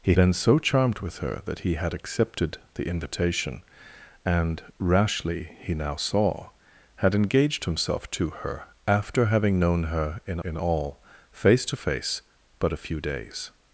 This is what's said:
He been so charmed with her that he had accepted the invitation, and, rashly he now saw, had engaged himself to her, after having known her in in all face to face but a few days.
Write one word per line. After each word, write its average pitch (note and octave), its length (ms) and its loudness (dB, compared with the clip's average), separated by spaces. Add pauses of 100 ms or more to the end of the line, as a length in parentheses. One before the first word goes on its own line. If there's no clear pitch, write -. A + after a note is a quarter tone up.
He F#2 120 4
been F2+ 180 6
so A#2+ 260 4
charmed C3 420 0
with F2 180 -8
her - 280 -6
that - 140 -6
he F2 140 0
had E2 200 -2
accepted - 640 -2 (160)
the - 140 -4
invitation, F2 760 -2 (600)
and, E2 380 2 (160)
rashly F2 840 0
he F2 140 -2
now D2 220 -4
saw, - 540 0 (460)
had G2 180 2
engaged B2+ 500 2
himself - 460 -2
to D#2+ 180 -2
her, C#2+ 360 -10 (220)
after G#2 400 2
having G#2 320 4
known F2 260 4
her D#2+ 400 -4
in F2 160 -4
in E2 140 -6
all D#2+ 460 -2 (300)
face A2+ 340 4
to - 100 -6
face - 460 -6 (380)
but E2 140 0
a D#2 40 -6
few D#2 240 -8
days. C#2 500 -8 (220)